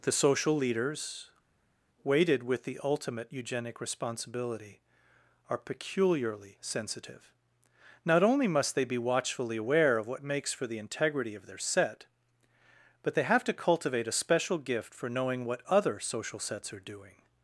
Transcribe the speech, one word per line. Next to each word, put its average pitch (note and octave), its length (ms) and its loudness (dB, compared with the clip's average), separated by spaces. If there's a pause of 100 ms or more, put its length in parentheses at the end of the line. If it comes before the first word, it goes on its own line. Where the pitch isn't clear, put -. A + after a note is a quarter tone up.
The C#3 80 2
social D3 440 4
leaders, C3 720 -4 (760)
weighted C#3 380 4
with A#2+ 220 -2
the C3 200 -8
ultimate C#3 460 -2
eugenic A#2+ 500 -6
responsibility, A#2 1000 -6 (680)
are A#2 120 -2
peculiarly A#2+ 1000 -2
sensitive. - 720 -8 (720)
Not E3+ 200 6
only B3+ 240 4
must D3 260 2
they C3+ 100 2
be B2 140 -2
watchfully A#2+ 600 0
aware B2+ 420 4
of G#2+ 80 -4
what C3+ 160 -8
makes C#3+ 280 -4
for - 140 -6
the A2+ 140 -6
integrity A#2+ 560 -2
of F#2+ 100 -16
their F#2+ 140 -16
set, - 460 0 (1000)
but D3+ 100 -2
they D3+ 80 2
have G3+ 220 4
to G3+ 100 0
cultivate B2+ 540 2
a G#2+ 40 -4
special E3 460 2
gift A#2+ 380 -4
for B2+ 120 -8
knowing B2+ 380 -2
what A#2+ 220 -4
other F3+ 320 4
social - 400 -6
sets - 340 -8
are G2 60 -12
doing. G2 380 -16 (260)